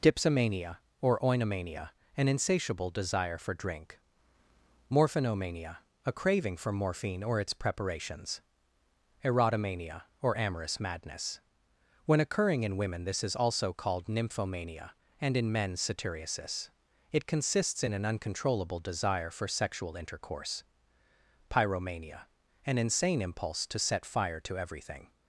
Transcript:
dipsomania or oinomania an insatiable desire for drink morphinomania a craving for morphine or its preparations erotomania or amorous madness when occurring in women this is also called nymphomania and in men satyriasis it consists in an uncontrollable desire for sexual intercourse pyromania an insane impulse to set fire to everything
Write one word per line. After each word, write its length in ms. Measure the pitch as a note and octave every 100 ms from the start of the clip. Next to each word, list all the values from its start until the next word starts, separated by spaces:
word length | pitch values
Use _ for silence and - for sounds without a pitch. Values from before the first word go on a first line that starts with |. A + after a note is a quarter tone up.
dipsomania 760 | D#3 - E3 C#3 A#2 F#2+ E2+ E2 _ _
or 180 | B2+ A2+
oinomania 680 | C3 B2+ G#2+ F#2+ E2+ D#2 D#2+ _ _ -
an 140 | C#3
insatiable 600 | C3+ - F3+ - G2+ F2+
desire 480 | F2 F2+ F#2+ F2 E2+
for 160 | -
drink 460 | F#2 G2 D#2+ E2 - _ _ _ _ _ _ _ _ _
morphinomania 880 | C#3 D3+ D#3 B2+ G2+ F#2 E2+ E2 E2 _ _ -
a 80 |
craving 420 | - F#3 G3 A#2 F2
for 160 | A2+
morphine 500 | G2+ G2 - G#2 F#2
or 200 | G#2+ A2+
its 100 | G2+
preparations 880 | - A#2 - G2 D#2+ - D#2+ - - _ _ _ _ _ _ _ _ C3+
erotomania 760 | B2 A2+ A2 G2+ F2+ D#2+ D#2+ - _
or 160 | C3 A2
amorous 420 | G#2+ E2 D#2+ -
madness 640 | G2 E2+ - F2 - - _ _ _ _ _ _ -
when 160 | D3+
occurring 420 | D3+ - G#3 C#3+
in 140 | A2 F#2+
women 260 | G2+ F2
this 220 | F2 F#2+ G#2
is 100 | -
also 380 | A#2+ - G2
called 320 | - G#2 F2+ F2
nymphomania 880 | A2 A#2 - F#2+ F#2 E2 D#2+ - - _ _
and 160 | C#3 B2+
in 160 | A2+
men 220 | A2 G2
satyriasis 960 | F2+ - A2 F#2+ D#2+ D#2+ - D#2 - - _ _ _ _
it 140 | D#3 -
consists 580 | D#3 - G3+ F3+ -
in 80 | A#2
an 140 | G2 G#2+
uncontrollable 760 | A2 A2 F#2+ C3 A#2 F2 F2
desire 520 | F2 E2 G#2 F#2 E2
for 160 | - G2+
sexual 500 | - G#2 - F2 E2
intercourse 680 | D#2+ - - D2 - - - _ _ _ _ _ _ _ _
pyromania 760 | C3 G#2+ F#2 F2+ E2+ D#2 - - _ _ _ -
an 120 | B2
insane 440 | A#2 - F3+ D#3+
impulse 440 | F#2 - D#2+ - -
to 140 | G#2+
set 260 | - G#2 -
fire 340 | A#2+ F#2 D#2+
to 160 | - F#2
everything 520 | F2 D2+ - C#2+ - _